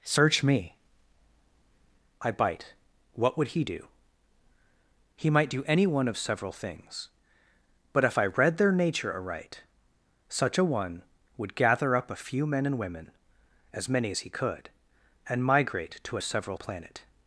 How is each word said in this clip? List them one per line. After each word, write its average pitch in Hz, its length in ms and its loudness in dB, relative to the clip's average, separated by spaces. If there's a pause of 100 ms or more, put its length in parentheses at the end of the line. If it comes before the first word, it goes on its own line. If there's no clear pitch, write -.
"Search - 400 4
me.... 131 340 0 (1400)
I 120 100 0
bite, 98 420 -2 (400)
what 120 240 0
would 143 100 0
he 160 160 -2
do?" 90 240 -8 (1300)
"He 156 140 0
might 151 200 4
do 131 160 -4
any 170 200 4
one 135 220 2
of 107 100 -4
several 101 340 -4
things, - 580 -12 (840)
but 131 120 4
if 120 140 2
I 104 80 4
read 143 320 2
their 202 140 4
nature 170 400 0
aright, 90 500 -10 (680)
such - 300 -2
a 185 60 4
one 95 400 -2 (340)
would 104 180 -8
gather 123 400 4
up 123 140 -2
a 98 60 -8
few 135 300 -4
men 139 200 0
and 139 120 -2
women 87 340 -8 (640)
as 104 160 -8
many 120 200 0
as 92 100 -4
he 92 100 -12
could - 400 -4 (580)
and 123 160 -2
migrate 131 600 0
to - 200 -6
several 98 340 -4
planet. 90 500 -12 (220)